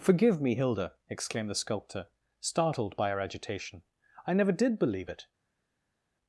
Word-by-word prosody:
"Forgive 190 -1 +6
me, 125 -4 +2
Hilda!" 115 -10 0
exclaimed 110 -2 -4
the 100 - -5
sculptor, - - -3 0.3
startled 140 - 0
by 100 -1 +1
her 100 - -1
agitation; 95 -3 -7 0.4
"I - - 0
never 200 +1 +5
did 230 +3 +2
believe 95 -3 0
it! - - -11
130 Hz, 145 wpm, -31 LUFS, -, 0.4 s, Forgive